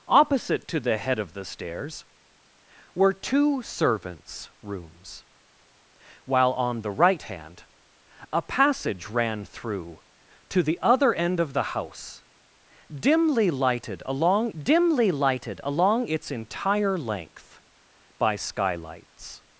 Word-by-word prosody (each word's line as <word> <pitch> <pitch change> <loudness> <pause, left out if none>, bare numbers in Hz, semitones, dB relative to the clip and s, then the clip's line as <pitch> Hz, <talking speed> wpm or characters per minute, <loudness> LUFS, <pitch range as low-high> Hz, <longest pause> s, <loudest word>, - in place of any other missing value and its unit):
Opposite 285 -4 +4
to 160 - -1
the 110 - 0
head 130 +3 -1
of 95 -6 -6
the 100 0 -9
stairs 95 - -8 0.9
were 195 +2 +4
two 280 +7 +1
servants' 90 - -3
rooms, 90 -4 -12 1.0
while 130 -1 +4
on 125 -2 -2
the 105 -1 -4
right 175 - +4
hand 85 -1 -13 0.7
a 170 - +2
passage 270 - +1
ran 110 -2 -1
through 95 -9 -8 0.5
to 185 - +3
the 160 +1 -1
other 250 0 +5
end 175 0 -1
of 160 -5 -1
the 140 - +1
house, - - -7 0.7
dimly 285 - +3
lighted 130 -5 -1
along 180 - +1
dimly 300 - +4
lighted 135 -5 -1
along 190 - +2
its 160 -5 -4
entire 195 - -1
length 105 - -8 0.6
by - - +2
skylights. 80 -1 -6
140 Hz, 115 wpm, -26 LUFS, -, 1.0 s, other